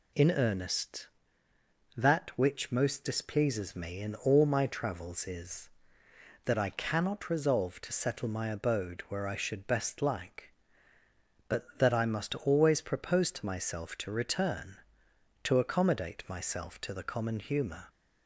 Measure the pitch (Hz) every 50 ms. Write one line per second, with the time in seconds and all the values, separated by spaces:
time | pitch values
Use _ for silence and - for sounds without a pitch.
0 | _ _ _ - 143 165 175 147 127 110 101 92 90 - - - - _ - -
1 | - - _ _ _ _ _ _ _ _ _ _ _ _ _ _ _ _ _ 117
2 | 113 139 156 165 - - - - 127 143 139 - - - 120 120 143 139 - -
3 | _ - - - - - - 151 151 143 120 110 98 90 - 95 85 82 87 95
4 | 104 104 104 - - 135 139 147 151 147 143 139 139 131 - - - 107 90 85
5 | 82 87 85 - - 95 90 87 90 92 - - - - - - - - _ _
6 | _ _ - - - - - _ _ - 117 107 101 95 - - - - 156 165
7 | 175 190 202 - - - 170 160 139 147 131 110 92 90 - - - - - -
8 | - 127 - - - 117 107 110 113 110 107 101 - 123 113 104 92 90 87 -
9 | - - 101 101 101 98 101 - - - 110 98 101 - 123 110 - - - -
10 | 139 143 123 101 90 - _ - - - _ _ _ _ _ _ _ _ _ _
11 | _ _ _ _ _ _ _ _ _ _ - 117 - - - - 135 123 120 117
12 | 113 113 110 104 104 - - - - 143 139 147 156 160 156 - - - 147 -
13 | - - 180 185 180 - - - - 104 92 87 - - - 85 82 - - -
14 | - 101 104 113 120 - - - 196 175 104 80 - 90 95 - - _ _ _
15 | _ _ _ _ _ _ _ _ _ - 135 127 123 - - 180 185 185 147 -
16 | 90 82 80 - - - 92 87 - - - 90 85 90 - - - - 98 92
17 | 90 - - 117 110 110 113 107 - - 143 147 131 95 80 - - - _ _
18 | _ _ _ _ _